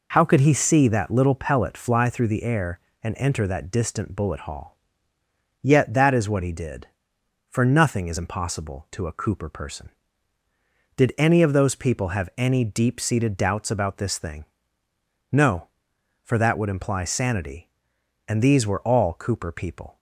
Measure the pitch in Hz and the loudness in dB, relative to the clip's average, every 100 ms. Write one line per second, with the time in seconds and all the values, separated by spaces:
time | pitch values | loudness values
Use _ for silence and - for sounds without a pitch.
0 | _ - 165 165 143 135 - 160 127 104 | _ 2 4 6 4 4 4 4 4 2
1 | 78 117 135 131 - 139 90 - - 117 | 0 2 2 0 0 0 0 -4 -2 0
2 | 120 - 113 104 113 113 87 85 _ _ | 0 0 -2 -2 -2 -4 -4 -8 _ _
3 | 113 - 135 131 98 92 90 117 113 - | -8 -2 -2 0 -2 -4 -2 -2 -2 -4
4 | 90 98 101 73 - 71 - _ _ _ | -8 -4 -4 -4 -8 -12 -14 _ _ _
5 | _ _ _ _ _ _ 127 147 - 113 | _ _ _ _ _ _ 4 4 4 2
6 | 139 127 104 101 87 82 80 62 - _ | 4 4 0 -2 -4 -6 -10 -12 -16 _
7 | _ _ _ _ _ - 127 147 151 104 | _ _ _ _ _ 0 2 4 2 0
8 | 87 82 85 95 87 - 76 69 - - | -6 -6 -6 -6 -6 -6 -10 -14 -14 -8
9 | 85 - - 92 78 - 71 - - _ | -8 -4 -4 -4 -6 -10 -12 -12 -18 _
10 | _ _ _ _ _ _ _ _ _ - | _ _ _ _ _ _ _ _ _ 2
11 | 131 - 156 170 160 139 139 - 131 113 | 2 4 4 6 6 4 2 0 -2 0
12 | 95 101 90 - 127 131 113 107 117 - | -2 -2 -4 -2 0 0 -2 0 0 0
13 | - 120 113 92 95 104 - 101 101 - | -4 0 -2 0 0 0 -4 -4 -4 -4
14 | 98 - 82 76 73 _ _ _ _ _ | -6 -6 -10 -12 -18 _ _ _ _ _
15 | _ _ _ 131 143 87 - _ _ _ | _ _ _ 2 2 0 -8 _ _ _
16 | _ _ - 113 113 85 104 95 - 95 | _ _ -4 0 0 0 -4 -6 -6 -6
17 | 87 - 127 110 78 73 _ _ _ _ | -4 -4 -2 -2 -6 -14 _ _ _ _
18 | _ _ - 110 131 143 104 95 113 123 | _ _ -4 2 4 4 2 -4 0 2
19 | 92 85 - 110 85 - 87 - - _ | 2 -2 -6 -4 -6 -8 -10 -10 -18 _